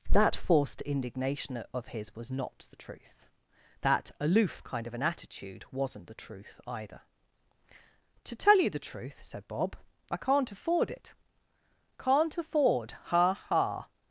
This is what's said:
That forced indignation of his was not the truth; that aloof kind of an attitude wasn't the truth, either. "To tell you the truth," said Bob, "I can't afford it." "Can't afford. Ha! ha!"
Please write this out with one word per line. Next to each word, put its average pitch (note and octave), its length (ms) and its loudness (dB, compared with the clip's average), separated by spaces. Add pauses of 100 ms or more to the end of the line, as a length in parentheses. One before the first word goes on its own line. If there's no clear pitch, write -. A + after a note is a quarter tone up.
That - 260 10
forced - 460 4
indignation C3 800 -4 (100)
of B2+ 140 -6
his - 280 -8
was A#2 160 -8
not - 380 -8
the - 60 -20
truth; - 520 -18 (540)
that - 380 0
aloof F3+ 440 0
kind A#2 240 -6
of A2 60 -8
an A#2+ 100 -4
attitude G2 680 -8
wasn't C3 360 -6
the A2+ 60 -16
truth, - 520 -16
either. A2 360 -10 (1200)
"To - 100 -6
tell G#4 240 6
you C#4+ 100 2
the D3 100 -4
truth," - 440 -10
said - 240 -4
Bob, C#3 300 -4 (320)
"I E3 80 -4
can't C4+ 340 0
afford D#4+ 400 -2
it." - 220 -14 (840)
"Can't D4+ 400 0
afford. B3 560 0 (120)
Ha! F3 280 2
ha!" A#2 540 -2 (240)